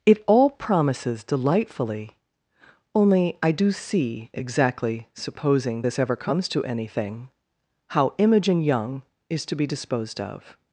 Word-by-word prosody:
It 215 0 +7
all 245 +7 +7
promises 145 - -1
delightfully, 130 - -2 0.8
only 190 -5 +4
I 160 - +4
do 200 +5 +2
see 125 - -3
exactly, 125 -3 -1
supposing 130 -5 -1
this 125 +1 -2
ever 130 -2 +1
comes 185 +9 -2
to 150 - -1
anything, 115 +1 -6 0.6
how - - +2
Imogen 200 -4 +4
Young 135 -3 -1 0.3
is 160 -3 -3
to - - -4
be 150 -1 -1
disposed 125 -6 -5
of." - - -11
135 Hz, 130 wpm, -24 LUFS, 120-185 Hz, 0.8 s, It